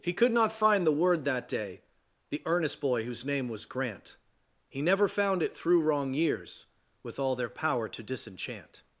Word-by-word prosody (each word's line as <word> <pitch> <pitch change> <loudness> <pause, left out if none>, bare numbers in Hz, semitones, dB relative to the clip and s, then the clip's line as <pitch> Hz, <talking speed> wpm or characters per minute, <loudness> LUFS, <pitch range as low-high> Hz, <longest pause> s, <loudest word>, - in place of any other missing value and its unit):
He 175 - -1
could 240 +6 +4
not 225 -2 +4
find 215 -4 +3
the 155 - +5
word 165 0 +2
that 130 -3 -1
day, 100 -4 -4 0.5
The 145 - -4
earnest 165 -2 +1
boy 125 -5 +1
whose 120 +1 -5
name 140 -2 -1
was 110 -3 -6
Grant; 125 -6 -6 0.5
He 135 - -6
never 195 +6 +4
found 195 -3 +1
it - - -1
through 170 -1 +3
wrong 145 -3 +1
years, 135 - -2 0.4
With - - -9
all 135 -1 +1
their 125 -1 -3
power 125 -8 -1
to - - -8
disenchant. 110 -6 -6
145 Hz, 185 wpm, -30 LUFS, 125-175 Hz, 0.5 s, the